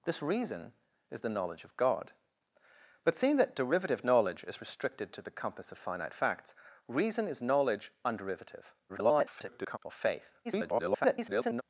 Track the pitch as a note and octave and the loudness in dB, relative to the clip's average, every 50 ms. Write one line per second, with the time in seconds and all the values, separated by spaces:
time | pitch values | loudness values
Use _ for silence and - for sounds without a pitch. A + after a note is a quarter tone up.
0 | _ - E3 - D#3 C#3+ G3 A#3 A3+ D3+ G#2+ E2+ E2+ - - _ _ _ _ _ | _ -4 -4 -4 -2 -2 -2 -2 -2 -4 -6 -8 -10 -14 -16 _ _ _ _ _
1 | _ _ C3+ A#2 - A#2 G#2+ G2+ F#2 F2 E2+ D#2+ - G2+ _ - B2 C3 G#2 - | _ _ -12 -6 -6 -4 -2 -2 -2 -4 -6 -10 -14 -18 _ 2 2 2 2 0
2 | - - - _ _ _ _ _ _ _ _ _ _ _ - - - - _ _ | -4 -12 -16 _ _ _ _ _ _ _ _ _ _ _ -20 -20 -20 -20 _ _
3 | _ E3+ E3+ - - C4+ D4+ C#4 A#3 - - - C3 B2 D#3 F#3 F#3 - B2+ G#2 | _ 2 2 4 2 4 6 4 4 2 2 -4 0 2 2 0 2 0 -2 0
4 | - B2 B2+ A#2+ G#2+ F2+ F2 - - F2 - - A2+ - - - - C3 - - | 4 6 6 6 6 4 -2 -6 -10 -12 -10 -10 -12 -12 -8 -4 -4 -4 -2 -4
5 | G#2+ G2 - - F#2+ G2+ _ - - G#2+ - - G2 - F#2+ - - G2 F2+ F2+ | -8 -8 -8 -12 -12 -10 _ -4 -6 -6 -6 -6 -14 -14 -16 -8 -6 -6 -4 -4
6 | D#2+ - - - C3+ A#2+ F#2 - - - - - - - - - _ - A#2 C#3 | -4 -8 -2 0 0 0 0 -2 -8 -20 -20 -20 -20 -20 -20 -20 _ -4 0 0
7 | G3+ A3+ G#3+ A#3+ A3 F#3 C#3 - B2 B2 C3+ C#3+ C#3 B2+ G#2+ G#2 - - _ _ | 0 2 0 -2 -2 -2 -4 -4 0 2 4 4 4 4 2 0 -4 -14 _ _
8 | _ B2 A2+ G2 G2 F#2+ F#2 - - - - - - - _ _ _ _ F#2+ - | _ -2 -2 0 -4 -4 -6 -6 -8 -16 -16 -18 -18 -20 _ _ _ _ -6 2
9 | G2+ A#2 - D3 - - - - - G2+ - - G2 - - A2 _ - - - | 4 4 6 6 2 0 -4 -14 -14 -14 -8 -8 -8 -6 -6 -10 _ -12 -10 0
10 | - A2 E2+ - - - _ _ _ A#3 F#3+ G#3 F#3 - - - - - G#3 - | 0 0 0 0 -8 -20 _ _ _ -4 -2 -2 -2 0 -2 -2 0 0 0 2
11 | - B3+ - - A3+ - G3 A3 - A#3 A3+ A#2+ - | 2 2 2 0 -4 -2 -2 0 0 0 -2 -2 -4